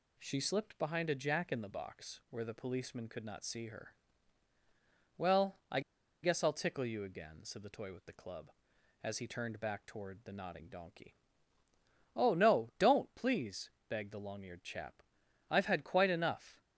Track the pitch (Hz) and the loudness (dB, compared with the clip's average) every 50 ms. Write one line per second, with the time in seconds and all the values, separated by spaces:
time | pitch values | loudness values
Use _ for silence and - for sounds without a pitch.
0 | _ _ _ _ - - - 139 131 - 185 208 214 _ - _ 151 151 165 165 | _ _ _ _ -8 -4 -4 -2 -2 0 0 -2 -2 _ -6 _ -4 -2 0 0
1 | 165 156 147 131 131 147 147 165 175 - 143 120 107 98 85 78 73 - - - | 0 0 0 0 2 0 0 0 0 -2 -2 -4 -2 -4 -6 -6 -8 -8 -12 -12
2 | - - - - _ _ - 117 113 113 110 - - 127 127 127 127 - - 123 | -14 -14 -14 -14 _ _ -6 -4 -4 -4 -6 -6 -4 -2 -2 -2 -2 -4 -8 -8
3 | 113 110 - 120 107 110 98 - - - - 117 117 110 110 - - - _ _ | -8 -6 -8 -8 -8 -6 -10 -8 -8 -6 -6 -6 -6 -8 -10 -12 -14 -16 _ _
4 | _ _ _ _ _ _ _ _ _ _ _ _ _ _ _ _ _ _ _ _ | _ _ _ _ _ _ _ _ _ _ _ _ _ _ _ _ _ _ _ _
5 | _ _ _ - 156 180 190 196 196 196 - _ _ _ - 135 143 _ _ _ | _ _ _ 0 4 6 6 6 6 4 -2 _ _ _ -2 -2 -2 _ _ _
6 | _ _ _ _ - 175 170 - - 156 147 - - 175 - 139 131 117 110 107 | _ _ _ _ 0 0 0 4 2 2 2 2 -4 -2 -2 0 -2 -2 -2 -4
7 | 101 95 95 95 80 78 80 80 - - - 107 98 104 - - 107 95 92 87 | -4 -6 -8 -10 -12 -10 -14 -14 -14 -12 -12 -10 -12 -12 -10 -8 -8 -8 -8 -10
8 | _ - 87 - - 92 90 80 73 - _ _ _ _ _ _ _ _ _ _ | _ -16 -16 -12 -10 -10 -10 -10 -10 -14 _ _ _ _ _ _ _ _ _ _
9 | - 113 110 - 123 113 - 120 117 117 107 104 113 107 104 101 _ - - 110 | -6 -4 -4 -4 -6 -6 -6 -4 -4 -4 -4 -4 -4 -4 -4 -4 _ -12 -10 -8
10 | 101 95 95 101 - - 98 101 92 90 82 80 80 87 - 87 85 82 _ - | -8 -8 -10 -12 -12 -10 -8 -8 -8 -8 -10 -10 -12 -12 -12 -12 -12 -12 _ -18
11 | - - _ _ _ _ _ _ _ _ _ _ _ _ _ _ _ _ _ _ | -20 -20 _ _ _ _ _ _ _ _ _ _ _ _ _ _ _ _ _ _
12 | _ _ _ 226 247 240 180 165 202 226 190 120 113 120 _ _ 185 233 285 - | _ _ _ 4 4 4 6 8 8 8 8 6 4 -2 _ _ 8 8 8 8
13 | - - _ - - 254 262 185 123 101 95 - - - _ _ _ _ 117 110 | 4 -2 _ 0 2 2 2 2 0 -4 -6 -10 -12 -12 _ _ _ _ -4 -4
14 | 104 98 107 104 101 101 98 101 98 92 87 90 _ - - 90 78 64 _ - | -2 -4 -8 -8 -6 -6 -8 -8 -8 -10 -12 -12 _ -8 -8 -8 -8 -8 _ -18
15 | - _ _ _ _ _ _ _ _ _ 156 180 196 - 190 156 - - - 185 | -20 _ _ _ _ _ _ _ _ _ 2 2 4 4 2 2 0 2 4 6
16 | 196 190 180 165 170 156 110 - - - - - _ _ _ | 6 6 4 2 2 0 0 -2 -8 -20 -20 -20 _ _ _